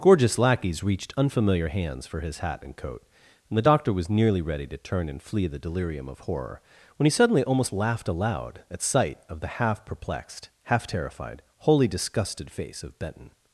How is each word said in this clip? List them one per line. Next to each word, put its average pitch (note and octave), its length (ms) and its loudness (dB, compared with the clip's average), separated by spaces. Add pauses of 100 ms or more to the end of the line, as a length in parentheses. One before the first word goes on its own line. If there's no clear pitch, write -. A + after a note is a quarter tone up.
Gorgeous D#3 380 8
lackeys A2+ 420 2
reached F#2+ 340 -2
unfamiliar G2+ 520 2
hands D2+ 400 -4
for D#2+ 140 -6
his D#2 180 -6
hat D#2+ 240 -6
and C#2 120 -14
coat, B1+ 320 -10 (420)
and G#2+ 80 0
the A2 120 4
doctor D3 240 4
was F2+ 160 0
nearly G#2 320 4
ready D2+ 260 -4
to C#2+ 120 -12
turn F2 320 -4
and C#2 120 -10
flee G2+ 240 -2
the C#2+ 140 -6
delirium E2 480 -6
of C2 120 -14
horror, C2 420 -8 (340)
when C#3 100 2
he D3+ 40 8
suddenly A#3 340 4
almost C3 300 0
laughed G#2+ 340 -2
aloud E2+ 640 -4
at F2 100 -10
sight F#2 360 0 (100)
of D#2+ 140 -10
the - 180 -10
half A2 240 -2
perplexed, - 640 -10 (160)
half - 240 0
terrified, C2 540 -8 (160)
wholly D3 280 4
disgusted F#2 640 -4
face - 320 -10
of - 160 -14
Benton. - 340 -12 (220)